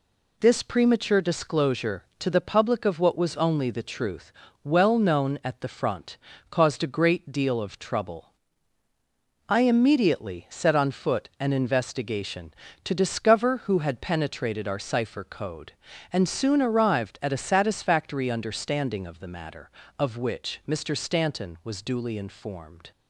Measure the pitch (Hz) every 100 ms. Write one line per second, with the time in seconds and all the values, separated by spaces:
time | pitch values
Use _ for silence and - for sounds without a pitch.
0 | _ _ _ _ 220 240 - 240 240 233
1 | - 202 175 165 - 156 143 127 113 95
2 | _ _ 185 170 - 208 220 233 208 156
3 | 175 156 175 - 165 156 127 117 - -
4 | 110 82 - - - _ 143 170 202 233
5 | 202 147 135 139 131 - 165 - 120 92
6 | - - - - _ - 156 - 151 147
7 | 170 175 - 139 135 120 101 - - 113
8 | 95 82 _ _ _ _ _ _ _ _
9 | _ _ _ _ - 214 254 233 254 294
10 | 190 131 104 87 _ - 170 151 139 -
11 | 160 117 - _ 139 135 123 131 123 -
12 | 107 107 98 90 82 _ - - - 175
13 | 185 - 220 220 247 254 - 185 147 127
14 | - 160 143 - 120 104 104 98 - 127
15 | 113 - 92 - 98 82 76 _ - -
16 | - 185 180 - 269 285 247 220 220 139
17 | 107 - 147 135 - 190 202 202 - 160
18 | - 139 127 117 110 - - 147 135 104
19 | 90 82 90 87 80 80 - - - -
20 | 143 113 120 98 - - - 151 - 143
21 | - 170 160 - 92 85 117 98 - 123
22 | 120 107 98 - 113 90 80 85 - _